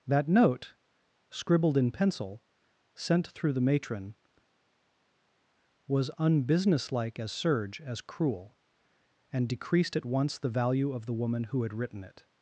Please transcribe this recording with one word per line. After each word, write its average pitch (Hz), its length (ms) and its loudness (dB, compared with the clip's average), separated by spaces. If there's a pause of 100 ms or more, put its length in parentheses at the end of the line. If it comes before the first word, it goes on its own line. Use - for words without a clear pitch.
That 143 200 2
note, 170 460 4 (560)
scribbled 165 480 2
in 127 140 4
pencil, 110 500 -2 (540)
sent 170 320 0
through - 260 -2
the 127 80 0
matron, 120 540 0 (1700)
was 135 320 0
unbusinesslike 151 1000 2
as 110 120 -6
surge 113 520 -2
as 123 180 -8
cruel, 107 560 -6 (760)
and 123 180 -2
decreased 165 460 0
at 151 120 -4
once 135 320 -2
the 135 100 -4
value 131 440 0
of 113 120 -8
the 117 100 -4
woman 117 300 -2
who 123 200 -2
had 107 100 -6
written 110 280 -8
it. - 220 -18 (160)